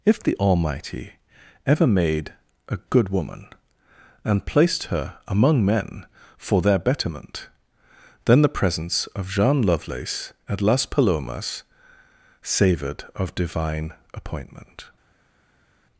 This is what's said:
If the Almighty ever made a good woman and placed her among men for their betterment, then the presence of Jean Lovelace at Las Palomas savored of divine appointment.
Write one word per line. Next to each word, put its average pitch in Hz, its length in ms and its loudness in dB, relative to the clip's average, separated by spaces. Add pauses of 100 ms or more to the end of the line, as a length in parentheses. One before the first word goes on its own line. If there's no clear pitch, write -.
If - 200 2
the - 140 0
Almighty 82 760 0 (540)
ever 156 180 4
made 85 480 2 (360)
a 101 80 -4
good 110 320 2
woman 80 380 -4 (760)
and 101 220 0
placed - 380 2
her 80 420 -6
among 120 360 2
men 98 440 -2 (300)
for 98 240 0
their 98 180 2
betterment, - 720 -6 (760)
then 127 180 6
the 147 140 2
presence - 520 -2
of 95 220 -8
Jean 113 320 2
Lovelace 80 720 -2 (140)
at 101 140 -6
Las 110 240 2
Palomas 78 800 -2 (760)
savored 78 600 0 (100)
of 95 200 -4
divine 80 600 -4 (180)
appointment. - 800 -12 (1080)